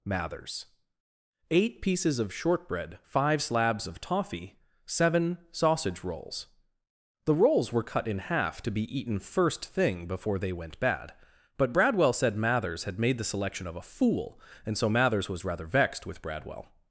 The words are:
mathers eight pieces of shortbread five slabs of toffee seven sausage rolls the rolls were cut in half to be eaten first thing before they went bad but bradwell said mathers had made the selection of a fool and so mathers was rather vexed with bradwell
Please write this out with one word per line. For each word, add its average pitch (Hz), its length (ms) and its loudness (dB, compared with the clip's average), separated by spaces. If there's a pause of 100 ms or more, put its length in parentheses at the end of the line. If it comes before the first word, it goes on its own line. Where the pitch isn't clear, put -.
mathers 87 600 -6 (840)
eight 202 300 2
pieces 175 360 2
of 107 160 -2
shortbread 90 680 -2
five 147 400 0
slabs 113 420 2
of 85 160 -10
toffee 95 540 -4 (320)
seven 170 500 2 (140)
sausage 156 520 0
rolls - 440 -8 (800)
the 156 100 4
rolls 202 360 4
were 117 120 2
cut - 240 -2
in 104 100 -2
half 98 460 -2
to 113 80 -2
be 107 260 -2
eaten 113 220 -2
first - 440 0
thing 92 440 0
before 95 320 -2
they 92 140 -2
went 82 260 -10
bad 95 340 -2 (420)
but 131 160 2
bradwell 180 420 4
said 117 220 2
mathers 107 500 0
had 90 120 -4
made 117 220 2
the 110 120 -2
selection 98 360 -4
of 82 80 -8
a 87 100 -10
fool 180 540 0 (260)
and 113 100 -2
so 110 140 2
mathers 110 400 2
was 92 160 -6
rather 82 220 -4
vexed 127 400 0
with 101 120 -10
bradwell - 540 -10 (160)